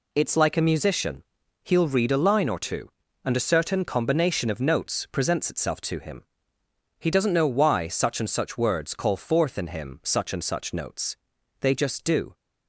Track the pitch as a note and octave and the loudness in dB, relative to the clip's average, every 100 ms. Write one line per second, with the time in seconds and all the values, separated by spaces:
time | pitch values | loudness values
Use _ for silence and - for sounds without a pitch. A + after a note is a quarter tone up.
0 | _ C#3+ D3+ D#3+ D#3 E3 D#3+ D#3+ G3+ - | _ -2 0 2 4 4 2 4 2 0
1 | - C2+ _ _ _ _ - F3+ D#3+ C3 | -4 -6 _ _ _ _ 2 2 4 2
2 | A#2 C3+ F3+ G#3+ D3 F2+ - E2 G#1+ _ | 4 2 4 2 0 -2 -4 -6 -8 _
3 | _ _ C3+ B2 - E3 D#3+ F#3+ F3+ B2 | _ _ -2 -2 4 2 2 -2 0 0
4 | A#2 C#3+ F3 - A2+ G#2+ C3+ C#3+ - - | 0 2 2 0 -2 0 0 0 -2 -8
5 | - - C3+ F3 - - F#2 D#2+ - D#2+ | -6 -2 0 0 -2 -4 -4 -4 -6 -6
6 | - C#2+ _ _ _ _ _ _ _ _ | -8 -14 _ _ _ _ _ _ _ _
7 | E3 F#3+ G3+ F3 D#3 B2 D3+ G#2+ E2 - | 0 0 2 2 2 4 4 2 -2 -2
8 | B2 - A2 - F2+ - A#2 F2 D2+ - | -2 0 -4 -2 -4 0 0 0 -6 -2
9 | A#2 F#2+ - E3 D3+ - E2+ F2 C#2 C2+ | -2 -2 0 2 2 -2 -6 -6 -8 -10
10 | - B2 - F2+ - - - F2 C#2 - | -4 -2 -2 -6 -4 -6 -4 -6 -8 -8
11 | - - _ _ _ _ C#3+ C#3 C#3 - | -8 -10 _ _ _ _ 0 0 -2 -4
12 | - D3+ - _ _ _ | -2 0 -2 _ _ _